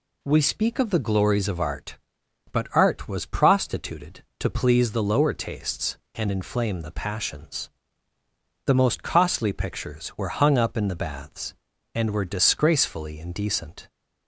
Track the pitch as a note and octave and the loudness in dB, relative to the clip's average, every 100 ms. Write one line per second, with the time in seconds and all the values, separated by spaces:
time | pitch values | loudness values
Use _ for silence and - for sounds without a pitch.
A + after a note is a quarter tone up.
0 | _ _ C#3 D3+ C#3+ - A3+ - A3+ F3 | _ _ 2 2 2 0 -2 0 0 0
1 | A2+ G#2+ G#2 G#2 G2 E2+ D#2 C2+ - - | 2 4 4 2 0 -2 -2 -4 -10 -18
2 | _ _ _ _ _ A#2 A2+ D3+ F#3 - | _ _ _ _ _ -4 0 4 4 2
3 | - F#2+ - - D#3 F#3+ - - - D2+ | -6 -6 -4 4 4 4 0 -6 -6 -10
4 | D#2 - _ _ A2+ - B2+ B2 A#2+ A2 | -10 -18 _ _ -2 2 4 4 4 0
5 | G#2 A2 D3+ - - C#2+ - - - - | 0 2 0 -2 -8 -6 -8 -6 -8 -8
6 | _ - G#2+ F#2+ - B2 A2+ F#2 D#2 - | _ -4 -2 -2 -2 -2 -2 -2 -6 -6
7 | G#2 G#2+ - D2 D2 - - _ _ _ | -6 -6 -6 -8 -12 -12 -12 _ _ _
8 | _ _ _ _ _ _ - C3 B2+ - | _ _ _ _ _ _ 0 4 4 0
9 | - E3+ F3+ - A2 - F#2 - - D#2+ | 2 2 4 2 -2 0 -6 -6 -12 -12
10 | - - F#2+ - D3 C3+ A#2 A2 G2+ F2 | -14 -8 -6 2 4 4 2 0 -2 -2
11 | E2+ C#2 D2 - - _ _ _ _ A#2 | -4 -4 -12 -12 -14 _ _ _ _ -4
12 | A2 G#2 F#2 F#2+ - - D3+ D#3+ - D#2+ | -2 0 -2 0 0 2 2 4 0 -4
13 | D#2 D#2 E2+ F2 G2+ - D2+ - - _ | -8 -8 -8 -4 -2 -4 -8 -16 -20 _
14 | _ _ | _ _